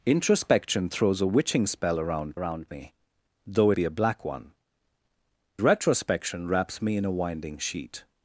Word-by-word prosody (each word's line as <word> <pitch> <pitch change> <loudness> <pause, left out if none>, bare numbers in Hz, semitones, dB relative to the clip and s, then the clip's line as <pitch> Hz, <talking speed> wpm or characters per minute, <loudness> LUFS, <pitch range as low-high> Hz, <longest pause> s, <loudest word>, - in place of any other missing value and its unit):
Introspection 140 - +3
throws 95 +2 +1
a 95 - +2
witching 125 - +2
spell 85 -4 -1
around 80 -2 -4
around 80 -2 -6
me, - - -15 0.5
though 105 +1 +4
be 90 -3 +1
a 80 - -1
black 110 +6 -1
one. - - -9 1.1
Retrospection 85 0 +1
wraps 95 +3 -1
me 110 -1 0
in 100 - -1
a 100 - -1
Winding 85 -4 -5
Sheet. - - -6
95 Hz, 145 wpm, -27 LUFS, 85-105 Hz, 1.1 s, though